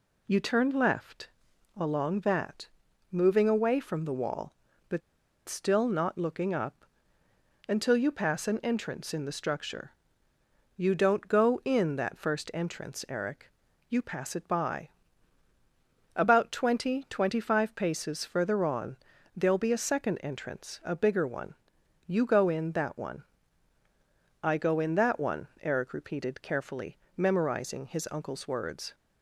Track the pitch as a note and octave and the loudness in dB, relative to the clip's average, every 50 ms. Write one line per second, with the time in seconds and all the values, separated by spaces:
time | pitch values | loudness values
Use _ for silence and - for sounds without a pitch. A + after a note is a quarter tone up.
0 | _ _ _ _ _ - G3 G3+ - - - A#3 B3+ C#4 C4+ C4+ B3+ G#3 B2 A2+ | _ _ _ _ _ 0 0 0 2 2 2 4 4 4 4 4 4 4 2 2
1 | - - - _ - - _ _ _ _ _ _ _ _ _ G3+ E3+ D3+ D3+ D3 | -4 -14 -18 _ -18 -18 _ _ _ _ _ _ _ _ _ -4 -2 0 0 0
2 | C#3 D#3 F#3 G#3 F3+ G#3 F#3+ D#3+ - - - - - - _ _ _ _ _ _ | 0 0 -2 0 2 2 2 2 0 -4 -12 -20 -20 -20 _ _ _ _ _ _
3 | _ _ F#3 F3 F3+ F#3+ F#3+ G#3+ G#3 G#3+ A3 G#3+ A3 A3+ B3 C#4 - - F#3 D#3 | _ _ 0 4 4 6 6 6 6 6 4 4 4 2 2 0 0 -4 -4 -4
4 | D#3+ D#3 C3+ B2+ A#2+ - - - - - _ _ _ _ _ _ _ _ F3 E3+ | -2 -2 -2 -2 -2 -2 -2 -4 -6 -10 _ _ _ _ _ _ _ _ -6 -6
5 | _ _ _ _ _ _ _ _ _ - - - - G3+ G3 G#3 A#3 B3 G3+ D#3+ | _ _ _ _ _ _ _ _ _ -12 -12 -4 0 2 2 4 2 2 0 0
6 | E3 F#3+ - - E3+ D#3+ - - F3 G3 F#3 D3+ A2 C3+ _ _ - _ _ _ | 0 -2 -2 -2 -4 -4 -2 -2 -2 -2 0 -2 -2 -4 _ _ -20 _ _ _
7 | _ _ _ _ _ _ _ _ _ _ _ _ - - G3+ G#3+ - B3 A#3+ A#3+ | _ _ _ _ _ _ _ _ _ _ _ _ -4 -2 -2 0 4 4 4 4
8 | B3 D4 C#4+ - G3+ D#3 D3+ - - G#3+ G#3+ - - A#3 A#3 G#3+ - - - - | 4 0 0 0 0 0 0 0 -2 -2 -2 -2 0 -2 -2 -2 -2 -6 -8 -8
9 | - - - D#3 C#3+ C#3 D3 - - D#3+ D3 C#3+ - - - - - - _ _ | -8 -6 -6 -4 -4 -6 -8 -4 -4 -4 -4 -4 -6 -10 -10 -10 -12 -14 _ _
10 | _ _ _ _ _ _ _ _ _ _ _ _ _ _ _ - F3+ F#3+ F#3+ D#3+ | _ _ _ _ _ _ _ _ _ _ _ _ _ _ _ -2 0 0 2 4
11 | G3 F#3+ G3 - - - - G#3 A3 A#3 B3 - _ C4 C4+ A#3+ F#3 D#3 C#3+ C3+ | 4 2 2 0 0 2 4 4 6 4 2 0 _ 0 2 2 2 2 0 -2
12 | B2 - - - - D#3+ D3+ D3 - - - E3 E3+ E3+ - - - - C#3 - | -4 -4 -6 -4 -2 -2 -2 -2 -6 -8 -6 -4 -4 -4 -6 -10 -12 -12 -12 -12
13 | - - C3+ A2+ G2 G2+ - _ - _ _ _ _ _ _ _ _ _ A#3 B3 | -10 -8 -6 -6 -6 -6 -8 _ -20 _ _ _ _ _ _ _ _ _ -4 -4
14 | - - - C#3 C#3 - - F3 - - F3 E3+ D#3+ B2 - - - - _ _ | -2 -4 -10 -8 -8 -6 -8 -8 -2 -2 -2 0 0 -2 -4 -6 -10 -14 _ _
15 | _ _ _ _ _ _ _ _ _ _ _ _ _ _ _ _ _ _ _ _ | _ _ _ _ _ _ _ _ _ _ _ _ _ _ _ _ _ _ _ _
16 | _ _ _ - E3+ G#3 A#3 A#3 - - - - - A#3+ A#3+ A#3 - C4 B3+ C#4 | _ _ _ 2 6 6 6 6 6 2 -4 -2 2 2 2 2 0 -2 -2 -2
17 | C4+ _ - - F#3+ F#3+ A#3+ A3+ A3 - A3 G#3+ G#3+ A3 _ - G#3+ E3+ D#3+ - | -4 _ -2 0 0 2 2 -2 0 2 2 2 2 0 _ -2 -2 -2 -2 -2
18 | - D#3+ D3+ - - - - F3 F3 F#3+ G#3+ G#3 F3+ D#3 C3+ A#2 A2 A2+ C3 _ | -4 -6 -6 -8 -10 -4 0 0 0 2 2 0 0 0 0 -2 -4 -8 -12 _
19 | _ _ _ _ _ _ _ F#3 F#3+ F#3 F#3+ F#3+ A3+ A3+ A#3+ A3+ - - C#4+ C#4 | _ _ _ _ _ _ _ 0 2 2 4 2 2 0 0 0 0 -2 -2 0
20 | - A#3 E3+ - - C#3+ C3+ - - - - - - - - - - - F3 E3 | 0 -2 -2 -2 -4 -6 -8 -6 -8 -12 -12 -12 -14 -16 -16 -12 -6 -6 -2 2
21 | - G#3+ G3 G3 D#3 B2+ A#2+ - - G1+ - _ _ _ _ _ _ _ _ _ | 2 2 2 2 -2 -2 -4 -8 -10 -10 -14 _ _ _ _ _ _ _ _ _
22 | _ - F3 G#3+ B3 A#3+ A3+ G#3 G3 F3+ D#3+ D#3 D#3+ E3 D#3+ E3+ D3 B2 - - | _ -2 0 0 4 6 6 6 6 4 2 0 -2 -2 -2 -2 -4 -4 -6 -8
23 | G#2 C2+ B1+ - - _ _ _ _ _ _ _ _ _ _ _ _ _ _ _ | -8 -8 -10 -12 -16 _ _ _ _ _ _ _ _ _ _ _ _ _ _ _
24 | _ _ _ _ _ _ _ _ - D#3+ D#3 D#3 - E3 D#3+ D#3 D#3 D#3+ D#3+ F#3 | _ _ _ _ _ _ _ _ 0 0 0 2 2 2 2 2 0 2 2 2
25 | A3+ B3 - - C#3+ A#2+ D2+ D2+ - - _ - - D3+ C#3 C3 B2+ - - B2+ | 2 2 2 0 -2 -2 -2 -4 -6 -14 _ -8 -4 -2 0 0 -2 -4 -8 -10
26 | - - D#3+ C#3+ - B2+ C3 - - - D#3+ C#3 - - C#3+ B2+ G#2 E2 - _ | -8 -6 -8 -4 -4 -6 -6 -8 -6 -4 -4 -4 -4 -6 -10 -8 -8 -10 -12 _
27 | _ _ _ - F3+ F#3+ F#3+ F3+ D#3+ C#3+ A#2+ A#2+ C3 - - C3 C3+ - - D#3+ | _ _ _ 0 2 2 2 2 0 0 -2 -4 -6 -8 -10 -10 -10 -6 -6 -6
28 | - - - D#3 D3 - C3+ - - - C3 A#2+ G2+ E2 D2 - - - - _ | -6 -6 -8 -8 -6 -8 -10 -10 -6 -4 -4 -4 -4 -6 -8 -8 -12 -14 -14 _
29 | _ _ _ _ | _ _ _ _